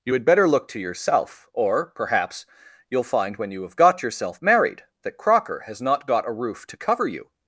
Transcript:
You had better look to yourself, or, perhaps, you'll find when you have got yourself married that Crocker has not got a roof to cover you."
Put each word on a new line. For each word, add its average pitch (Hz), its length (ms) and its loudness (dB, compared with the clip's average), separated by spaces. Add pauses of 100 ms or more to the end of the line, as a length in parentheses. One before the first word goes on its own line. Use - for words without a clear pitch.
You 123 100 0
had 123 120 0
better 180 240 6
look 139 200 2
to 117 100 -10
yourself, - 720 -2
or, 120 420 0
perhaps, 98 520 -4 (420)
you'll 123 140 -2
find 104 340 -2
when 101 140 -8
you 95 120 -10
have 87 140 -14
got 180 260 6
yourself 101 380 -6
married 214 420 2 (200)
that - 140 -8
Crocker 214 500 0
has 107 140 -14
not 135 260 -2
got 117 200 0
a 117 60 -6
roof 110 340 -8
to - 100 -18
cover - 300 -2
you." 73 240 -10 (180)